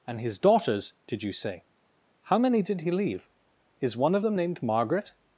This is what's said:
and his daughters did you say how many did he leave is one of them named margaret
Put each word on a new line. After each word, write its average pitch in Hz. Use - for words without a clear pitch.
and 120
his 110
daughters 156
did 110
you 98
say 92
how 202
many 240
did 180
he 170
leave 175
is 117
one 147
of 202
them 214
named 175
margaret 117